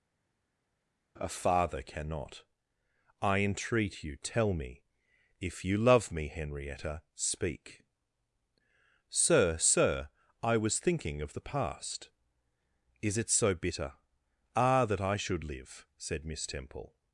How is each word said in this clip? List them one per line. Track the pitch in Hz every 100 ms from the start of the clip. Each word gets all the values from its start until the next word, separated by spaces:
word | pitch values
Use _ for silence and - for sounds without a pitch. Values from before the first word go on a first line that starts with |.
| _ _ _ _ _ _ _ _ _ _ _ -
'A | -
father | - 98 90 85 69
cannot. | - 76 76 80 - - _ _ _ _ _ _ _ _
I | 104 98
entreat | 101 95 - 113 101 -
you | 76 69
tell | - 120 107
me. | 85 64 64 _ _ _ _ _ _
If | 85 -
you | 90 104
love | 117 123 -
me, | 82 73
Henrietta, | - 73 73 69 69 80 76 _
speak.' | - - - 92 67 - - _ _ _ _ _ _ _ _ _ _ _ _ _
'Sir, | - - 160 90 78
sir, | - - 131 69 65 _ _ _
I | 117 113
was | 107 -
thinking | - 170 82 73
of | 76
the | -
past.' | - 143 90 67 - - - _ _ _ _ _ _ _ _ _
'Is | 107 101
it | 107
so | - 107
bitter?' | 87 87 - 69 - _ _ _ _ _
'Ah! | - 127 131
that | 117 95
I | 98 101
should | - 90
live!' | 76 65 64 - - _
said | - 78
Miss | 78 78 -
Temple. | 73 69 67 - _ _